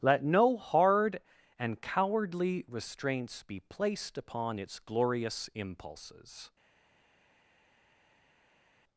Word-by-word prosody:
Let 135 +1 +5
no 220 - +6
hard 195 +2 +4 0.4
and 115 -3 -4
cowardly 185 -2 0
restraints 125 +1 -5
be 100 -2 -11
placed 205 - -4
upon 115 -2 -5
its 95 -2 -9
glorious 120 -1 -1
impulses. 95 -5 -12
135 Hz, 80 wpm, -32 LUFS, 115-190 Hz, 0.4 s, no